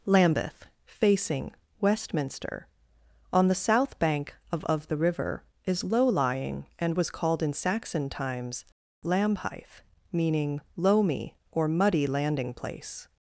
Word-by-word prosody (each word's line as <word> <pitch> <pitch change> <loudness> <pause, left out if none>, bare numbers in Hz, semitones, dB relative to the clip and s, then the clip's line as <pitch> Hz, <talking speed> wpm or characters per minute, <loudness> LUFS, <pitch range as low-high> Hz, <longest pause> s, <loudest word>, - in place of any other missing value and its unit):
~Lambeth~, 185 -5 +4 0.2
facing 200 - +1 0.3
Westminster, 200 -9 -1 0.6
on 185 0 +6
the 185 - +4
south 225 +8 +2
bank 150 -3 0 0.2
of 170 -3 -3
of 155 -1 0
the 155 - -2
river, 170 +3 -1 0.2
is 185 -1 0
low 245 +3 +3
lying, 130 - 0
and 170 0 0
was 175 - +1
called 165 -1 0
in 150 -2 0
Saxon 175 -4 -2
times 125 -4 -5 0.4
Lambhythe, 200 +4 -1 0.3
meaning 155 -4 0 0.2
loamy 195 -3 +3 0.2
or 160 -1 +1
muddy 165 -3 +3
landing 140 -2 -1
place. - - -9
165 Hz, 120 wpm, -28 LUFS, 145-190 Hz, 0.6 s, on